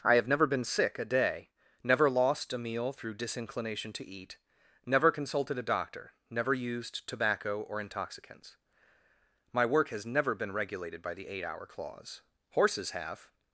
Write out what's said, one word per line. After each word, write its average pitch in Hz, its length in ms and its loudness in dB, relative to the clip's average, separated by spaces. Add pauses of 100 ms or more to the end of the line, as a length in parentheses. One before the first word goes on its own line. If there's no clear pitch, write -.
I 117 120 8
have 113 120 6
never 147 200 4
been 127 160 0
sick - 340 0
a 120 80 -4
day, 104 440 0 (340)
never 127 260 6
lost 127 440 2
a 123 40 -4
meal 117 340 -4
through 113 240 -8
disinclination 113 800 -6
to - 120 -10
eat, 95 320 -14 (480)
never 135 260 6
consulted 139 460 -2
a 120 100 -6
doctor, 95 440 -2 (180)
never 117 240 0
used 120 520 -4
tobacco 107 560 0
or 104 200 -6
intoxicants. - 760 -10 (960)
My 120 140 4
work 147 240 4
has 107 160 -6
never 131 280 2
been 101 180 -4
regulated 92 500 -4
by 87 120 -6
the 95 140 -10
eight 95 160 -6
hour 82 220 -8
clause. - 560 -12 (300)
Horses 151 400 2
have 85 380 -8 (240)